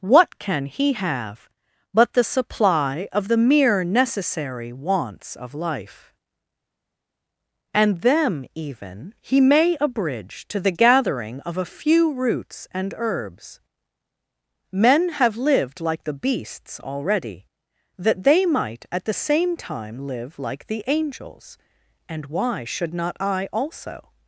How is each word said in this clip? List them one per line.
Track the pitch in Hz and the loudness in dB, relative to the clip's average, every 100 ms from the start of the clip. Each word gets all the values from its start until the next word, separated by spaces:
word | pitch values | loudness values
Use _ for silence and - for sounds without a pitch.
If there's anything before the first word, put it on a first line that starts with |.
'What | 185 262 - - | 8 6 6 -2
can | - 156 | -2 -2
he | 139 - 285 | -2 -2 0
have | 247 185 131 107 110 _ _ _ _ _ | 0 -2 -2 -4 -10 _ _ _ _ _
but | 214 240 | 4 4
the | 247 | 4
supply | 233 - - - 208 160 139 143 196 | 0 -2 -4 2 2 4 0 -2 -4
of | 208 196 | -4 0
the | 226 | 2
mere | 233 294 262 196 | 4 6 4 2
necessary | 175 214 254 - - - 139 127 120 | 0 0 0 -2 -6 -6 -6 -6 -8
wants | 127 151 190 120 98 - | -8 -2 -2 -2 -8 -16
of | - 123 | -12 -10
life? | 143 170 135 98 - _ _ _ _ _ _ _ _ _ _ _ _ _ _ _ _ _ | -6 -4 -6 -8 -20 _ _ _ _ _ _ _ _ _ _ _ _ _ _ _ _ _
and | 208 214 175 | 2 2 2
them, | 233 311 294 151 127 | 2 2 2 -2 -6
even, | 160 151 131 95 95 165 _ | -8 -8 -8 -12 -12 -14 _
he | - 269 | 0 4
may | 262 294 339 349 | 6 6 4 0
abridge | 294 240 165 120 95 - - | -2 -2 -4 -4 -10 -16 -8
to | 202 | -2
the | 185 | -2
gathering | 170 233 262 214 131 110 127 | 2 4 6 2 -4 -6 -8
of | - 170 | -6 -4
a | 175 | -6
few | - 294 330 330 | -4 2 4 2
roots | 262 254 151 - - - | 0 0 0 -4 -16 -8
and | 185 190 - | -6 -4 -4
herbs. | 226 165 104 87 - - _ _ _ _ _ _ _ _ _ _ _ | -4 -4 -6 -12 -20 -20 _ _ _ _ _ _ _ _ _ _ _
Men | 185 233 294 349 | 2 4 6 2
have | 294 240 214 | 2 0 2
lived | 277 247 131 - | 2 2 0 -4
like | 165 160 | -4 -2
the | - | -6
beasts | 139 269 214 107 - - - | -4 -2 -2 -6 -14 -18 -12
already, | 131 139 147 208 120 90 _ _ _ _ _ - | -8 -6 -2 -2 -2 -12 _ _ _ _ _ -2
that | 185 185 | 0 2
they | 190 339 370 | 4 4 4
might | 277 117 117 - | 0 -2 -8 -6
at | 185 | -6
the | - | -4
same | - - 302 359 | -6 0 0 0
time | 339 - 135 107 120 139 | -4 -6 -6 -6 -8 -6
live | 123 123 - | -6 -6 -6
like | 127 139 - | -6 -8 -6
the | 220 - | -6 -2
angels | 311 311 - - - - - _ _ _ _ - | -2 -2 -6 -14 -14 -20 -20 _ _ _ _ -10
and | 160 139 | -10 -6
why | 160 247 180 | -4 -2 -4
should | 117 - 165 | -6 -6 -4
not | 170 170 - | -2 -4 -2
I | 196 190 196 | -2 -2 -4
also? | 220 302 - - - _ _ | -4 -6 -8 -12 -14 _ _